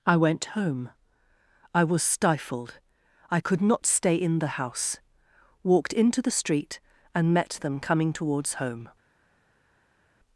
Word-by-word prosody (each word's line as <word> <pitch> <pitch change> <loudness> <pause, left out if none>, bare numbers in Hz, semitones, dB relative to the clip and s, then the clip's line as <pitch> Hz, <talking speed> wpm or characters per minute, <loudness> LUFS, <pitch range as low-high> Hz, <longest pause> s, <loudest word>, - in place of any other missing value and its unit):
I 175 -1 +6
went 160 -1 +2
home. 145 - -4 0.9
I 175 - +6
was 170 -1 +1
stifled. 135 -8 0 0.5
I 175 - +2
could 185 +2 0
not 210 +4 +2
stay 180 -4 +4
in 165 -1 0
the 155 -4 -3
house, 125 -3 -2 0.7
walked 180 -4 +3
into 235 +3 +3
the 255 - -1
street 150 -9 -1 0.4
and 170 0 +3
met 175 -1 0
them 140 -3 -4
coming 160 0 0
towards 145 -3 -2
home. 115 -4 -7
165 Hz, 135 wpm, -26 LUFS, 145-175 Hz, 0.9 s, I